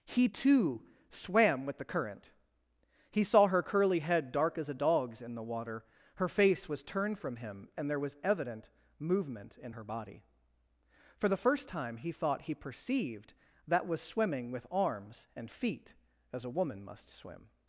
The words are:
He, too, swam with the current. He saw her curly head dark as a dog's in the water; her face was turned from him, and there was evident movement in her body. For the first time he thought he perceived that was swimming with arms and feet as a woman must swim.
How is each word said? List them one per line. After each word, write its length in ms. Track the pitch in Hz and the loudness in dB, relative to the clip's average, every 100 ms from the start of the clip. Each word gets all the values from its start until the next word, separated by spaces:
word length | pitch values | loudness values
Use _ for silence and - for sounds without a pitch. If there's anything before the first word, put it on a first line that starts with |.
He, 220 | - - 247 | 0 2 2
too, 600 | - 269 277 175 117 - _ _ | 4 4 6 4 -2 -10 _ _
swam 560 | - - 202 208 131 | -12 2 6 6 4
with 120 | 135 - | -4 -6
the 80 | |
current. 460 | 135 180 110 101 - _ _ _ _ _ _ _ _ | -4 -2 -2 -8 -18 _ _ _ _ _ _ _ _
He 140 | 214 | -2
saw 240 | 208 214 202 | 6 8 8
her 160 | 180 | 4
curly 360 | - 202 202 175 | 2 2 4 2
head 320 | 151 170 131 | 2 0 2
dark 260 | 143 160 165 | 0 0 0
as 120 | 147 | -6
a 40 | |
dog's 480 | 131 143 165 127 113 | 0 2 2 0 -8
in 140 | 120 | -10
the 80 | 117 | -8
water; 420 | 113 113 113 110 _ _ _ | -4 -4 -4 -8 _ _ _
her 120 | - 180 | -4 -2
face 400 | - 202 175 - | 4 6 4 -2
was 160 | 147 | -6
turned 360 | - 196 208 214 | -4 -4 -4 -4
from 160 | 143 | -6
him, 340 | 117 117 98 - - | -6 -8 -10 -12 -6
and 120 | 147 | -2
there 100 | 147 | -2
was 180 | 143 - | -2 -4
evident 460 | 175 196 123 110 - _ _ _ | 0 0 0 -8 -14 _ _ _
movement 580 | 160 196 151 113 110 - | 0 0 0 -8 -12 -12
in 160 | 123 | -12
her 120 | 117 | -12
body. 400 | 107 113 107 110 _ _ _ _ _ _ _ _ - _ | -8 -8 -8 -16 _ _ _ _ _ _ _ _ -20 _
For 120 | 202 | 0
the 80 | 190 | 2
first 320 | 240 285 - | 2 2 -4
time 300 | 170 120 117 | -6 -6 -6
he 140 | 160 | -8
thought 300 | - 156 139 | -2 -2 -2
he 120 | - | -4
perceived 800 | 151 143 - - 269 147 107 - - _ _ - | -8 -8 -10 -2 -2 -2 -6 -14 -20 _ _ 0
that 200 | 170 180 | 0 0
was 120 | 165 | -4
swimming 520 | - 220 214 139 120 | -2 0 0 0 -4
with 140 | 123 - | -8 -4
arms 560 | 185 180 107 101 117 - - | 0 0 -2 -10 -16 -14 -12
and 140 | 113 | -12
feet 440 | - 240 147 - - _ _ _ | -4 -4 -4 -12 -20 _ _ _
as 120 | 131 | -8
a 60 | 123 | -4
woman 340 | 127 170 98 | -2 -2 -4
must 260 | 98 98 - | -12 -14 -16
swim. 400 | - 101 92 98 _ | -18 -16 -16 -20 _